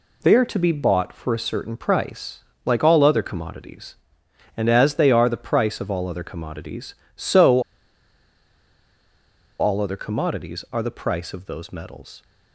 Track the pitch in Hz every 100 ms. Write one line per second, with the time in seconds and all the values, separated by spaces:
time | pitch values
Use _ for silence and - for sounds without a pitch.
0 | _ _ 160 233 247 190 170 147 127 92
1 | 92 - - 113 - 104 - 113 - 175
2 | - - - - _ _ - 120 156 165
3 | 143 135 - 87 82 76 - - - -
4 | _ _ _ _ _ - 113 117 143 -
5 | 147 117 120 117 - 139 110 - 101 95
6 | 90 85 82 87 80 76 78 - - -
7 | _ - - 190 160 127 - _ _ _
8 | _ _ _ _ _ _ _ _ _ _
9 | _ _ _ _ _ - 104 101 101 98
10 | - 110 175 104 82 87 - 117 113 -
11 | - 87 87 92 95 80 82 87 92 -
12 | - - _ _ _